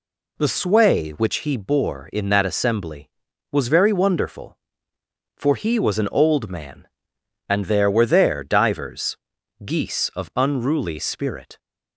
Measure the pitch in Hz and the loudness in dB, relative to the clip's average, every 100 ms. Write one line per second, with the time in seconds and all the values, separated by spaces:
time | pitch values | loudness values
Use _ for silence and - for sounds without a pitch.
0 | _ _ _ _ 147 - 180 214 214 98 | _ _ _ _ -2 0 2 4 4 2
1 | 78 76 110 - 151 127 95 147 95 69 | -2 0 0 0 -4 -4 0 0 0 -4
2 | - 104 101 101 95 - 123 110 82 73 | -6 -4 2 2 2 0 0 0 -4 -10
3 | 71 _ _ _ _ 143 120 160 208 190 | -16 _ _ _ _ -2 2 2 4 2
4 | 196 165 85 - 57 _ _ _ _ _ | 0 0 -2 -6 -16 _ _ _ _ _
5 | _ _ _ _ 143 127 220 233 120 101 | _ _ _ _ 0 2 0 2 2 0
6 | 104 120 156 151 104 87 71 78 - _ | 0 2 2 2 -2 -8 -10 -16 -20 _
7 | _ _ _ _ - 101 90 104 101 104 | _ _ _ _ -4 -2 2 2 2 2
8 | 117 175 147 71 69 101 113 87 69 64 | 4 4 2 0 0 2 2 -2 -8 -8
9 | - - _ _ _ _ 101 160 110 - | -10 -10 _ _ _ _ -4 -4 -4 -4
10 | - - 90 123 139 139 120 156 90 78 | -6 -6 -6 -2 0 0 -2 -2 -2 -4
11 | - - 139 71 - - _ _ _ | -8 -4 -6 -6 -14 -20 _ _ _